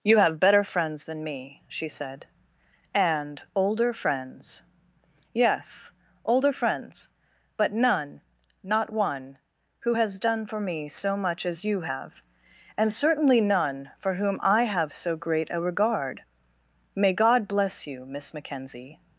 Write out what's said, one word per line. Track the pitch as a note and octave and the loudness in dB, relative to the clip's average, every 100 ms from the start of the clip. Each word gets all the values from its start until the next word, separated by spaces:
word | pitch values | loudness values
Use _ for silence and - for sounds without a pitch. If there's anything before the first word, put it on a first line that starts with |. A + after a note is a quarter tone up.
"You | G3+ A3 | 6 6
have | F3 D#3+ | 6 4
better | F#3 G3+ | 6 6
friends | G3+ F3+ D#3+ D3+ | 2 -2 -2 -4
than | - D#3+ | -8 -6
me," | D#3 C#3 C3 - _ | -6 -8 -12 -20 _
she | - D#3 | -8 -8
said, | - C3+ C#3+ - _ _ _ _ _ _ | -6 -8 -10 -18 _ _ _ _ _ _
"and | G#3 F3+ D#3 D3 D3 - | 2 2 2 -4 -10 -4
older | G3+ G3 G#3+ A#3+ | 0 2 2 0
friends." | A3+ E3+ C3+ C3 C#3 - - _ _ _ _ _ _ _ | 0 0 0 -4 -10 -10 -10 _ _ _ _ _ _ _
"Yes; | A3+ A#3+ C3 - - - _ _ _ | 2 2 2 -4 -10 -10 _ _ _
older | - B3+ C#4 | 0 2 2
friends; | C4+ A3+ C#3+ - - - _ _ _ _ | 2 -2 -2 -4 -8 -8 _ _ _ _
but | - G#3 | -2 -2
none, | G#3+ B3 F3+ C#3+ D3 _ _ _ _ | 2 2 2 -2 -12 _ _ _ _
not | F#3 A3 - | -2 -2 -2
one, | G#3+ F#3 C3+ C3 C#3 _ _ _ _ | -2 -2 -2 -8 -18 _ _ _ _
who | A#3+ | -2
has | A#3 G#3+ F#3+ | 0 0 0
done | A3+ A3+ G#3+ | -2 -2 -4
for | G#3+ | -4
me | G3+ D#3+ D3 | -4 -4 -4
so | - G3 G3+ | -2 0 0
much | F#3+ E3+ F3+ | -2 -2 -4
as | E3 G#3+ | -4 -2
you | G3+ | -2
have; | D#3 C3+ - - _ _ _ - - - | -2 -6 -8 -18 _ _ _ -20 -12 0
and | A3 | 0
certainly | - D4 D4+ D4 B3 | 2 2 4 4 4
none | G#3 G3 D3+ C#3 C#3 - | 4 2 0 -4 -12 -6
for | G3 | -4
whom | F3+ G3+ F#3+ | 0 -2 0
I | F#3+ A3 | 2 2
have | A#3 G3 D#3 | 2 0 -2
so | - F3 D#3+ | -2 -2 -2
great | E3 D#3+ D#3+ | 0 -2 0
a | E3+ | -2
regard. | F3 F3 A3 G3 C3+ F#3+ _ _ _ _ _ _ _ - | -2 0 0 0 -4 -8 _ _ _ _ _ _ _ 0
May | G3 | 2
God | F#3 A3+ B3 G3+ | 4 4 4 2
bless | G3+ G3 - - | 0 0 -2 -4
you, | B2+ C3 | -10 -8
Miss | C#3 - | -6 -6
Mackenzie!" | D3+ - C3+ C3 B2 B2+ D#3+ _ | -8 -8 -10 -8 -12 -14 -20 _